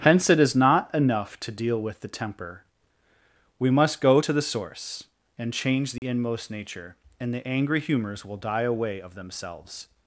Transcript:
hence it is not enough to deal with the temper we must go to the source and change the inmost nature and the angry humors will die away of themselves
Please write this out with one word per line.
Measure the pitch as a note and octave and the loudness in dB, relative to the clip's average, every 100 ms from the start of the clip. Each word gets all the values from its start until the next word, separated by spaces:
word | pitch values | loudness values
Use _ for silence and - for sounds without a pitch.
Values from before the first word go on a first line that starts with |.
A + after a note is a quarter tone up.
hence | D3+ F3+ F#3 | 8 6 6
it | D#3+ | 6
is | C#3 | 6
not | C3 C3 E3 - | 6 6 4 2
enough | D#3 C3+ A2 G2+ - | 0 2 2 -4 -12
to | - | -12
deal | G#2 A#2 A2+ | -6 -2 -2
with | G#2+ G#2 | -4 -8
the | G#2+ | -14
temper | - A2 G2 F2 F#2+ _ _ _ _ _ _ _ _ _ _ | -8 -8 -8 -14 -14 _ _ _ _ _ _ _ _ _ _
we | B2+ | 4
must | C3+ D3+ - | 6 4 4
go | C3+ C3+ | 6 6
to | D3 | 4
the | D3 | -2
source | C#3+ A#2 E2+ - - - - _ _ - | -2 -6 -8 -12 -14 -14 -18 _ _ -8
and | A#2 | -6
change | - C3+ C3 C3+ | -2 0 0 -2
the | A#2+ B2+ | -6 -4
inmost | B2 A#2+ A2+ - | -2 -2 -4 -8
nature | G#2+ G#2 F#2 F2 - _ _ | -12 -12 -14 -16 -20 _ _
and | A#2+ | -8
the | B2 B2+ | -6 -4
angry | C3 C#3+ D#3 | -2 0 -2
humors | D3 C#3 G#2 G2+ | 0 -2 -2 -8
will | G2 G2+ | -12 -8
die | A2 A2 | -4 -2
away | A#2+ A#2 A2+ G2 | -2 -2 -4 -6
of | F#2 F#2 | -12 -16
themselves | F#2 - F#2 E2 - - - _ | -14 -12 -12 -14 -16 -18 -18 _